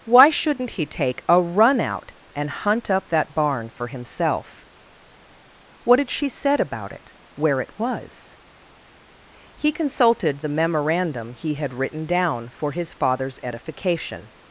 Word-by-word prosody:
Why 255 +6 +9
shouldn't 280 -5 0
he 155 -6 -3
take 130 -4 -2
a 175 - +8
run 215 +9 +4
out - - -4 0.2
and 145 0 -3
hunt 210 +10 -1
up 190 0 0
that 160 -2 0
barn 140 -7 0
for 120 - -7
himself? 125 -1 -3 1.2
What 245 +2 +6
had 285 -3 -1
she 290 - 0
said 280 +1 +1
about 110 -8 -3
it, - - -16 0.2
where 145 -3 +1
it - - -10
was? 240 +3 -5 1.2
He 300 - +1
consulted 235 - +2
the 150 0 -4
memorandum 155 -5 0
he 150 +6 -4
had 145 -4 -5
written 155 +5 -4
down 170 -10 0
for 145 +4 -4
his 170 +2 -2
father's 130 +1 -1
edification. 160 +8 -4
160 Hz, 145 wpm, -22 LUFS, 135-225 Hz, 1.2 s, Why